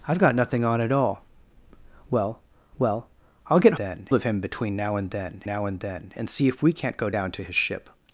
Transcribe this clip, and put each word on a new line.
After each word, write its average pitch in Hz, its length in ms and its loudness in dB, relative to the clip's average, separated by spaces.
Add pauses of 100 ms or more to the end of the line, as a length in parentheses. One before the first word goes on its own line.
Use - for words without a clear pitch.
"I've 170 120 0
got 147 160 6
nothing 120 300 2
on 117 160 2
at 117 100 0
all." 131 320 0 (840)
"Well 113 320 0 (360)
well, 117 300 -2 (380)
I'll 165 140 6
get 190 160 6
then 92 360 -8
of 120 100 2
him 107 180 0
between 101 340 -4
now 104 220 -2
and 98 140 -4
then 90 340 -8
now 101 220 -4
and 95 140 -6
then 92 360 -10
and 113 140 -6
see 139 180 2
if 127 140 -2
we 160 100 4
can't 127 240 -6
go 104 140 -2
down 98 240 -2
to 98 120 -10
his 87 120 -8
ship." - 340 -4 (240)